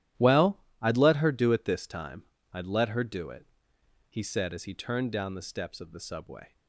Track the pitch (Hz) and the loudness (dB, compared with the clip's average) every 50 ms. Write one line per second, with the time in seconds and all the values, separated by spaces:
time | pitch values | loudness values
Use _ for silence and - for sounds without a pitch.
0 | _ _ _ _ 117 123 135 147 170 196 202 _ _ _ _ _ 113 113 117 123 | _ _ _ _ 6 6 8 8 6 4 2 _ _ _ _ _ 0 2 4 6
1 | 139 156 156 143 160 156 135 117 123 117 117 113 _ - 92 - - _ - 87 | 6 6 6 6 2 0 2 2 4 4 4 2 _ -2 -2 -2 -4 _ -10 -10
2 | 78 69 67 - - _ _ _ _ _ - 90 90 95 98 110 117 107 110 120 | -10 -10 -12 -14 -16 _ _ _ _ _ -10 -8 -6 -2 0 0 0 0 0 -4
3 | 123 110 101 92 82 67 62 60 - _ _ _ _ _ _ _ _ _ _ _ | -4 -4 -6 -8 -8 -8 -12 -14 -18 _ _ _ _ _ _ _ _ _ _ _
4 | _ _ _ 117 101 - - 113 95 87 87 85 - 101 95 - - - 120 123 | _ _ _ -10 -8 -4 -4 -4 -4 -4 -6 -8 -10 -12 -12 -12 -8 -6 -4 -4
5 | 131 123 110 104 98 98 95 92 87 - - 107 90 85 - - 90 80 82 82 | -4 -4 -4 -4 -6 -6 -8 -10 -12 -10 -8 -8 -8 -8 -10 -14 -16 -14 -14 -16
6 | - - 87 80 78 - 67 50 50 _ _ _ _ | -12 -12 -12 -12 -12 -14 -16 -18 -18 _ _ _ _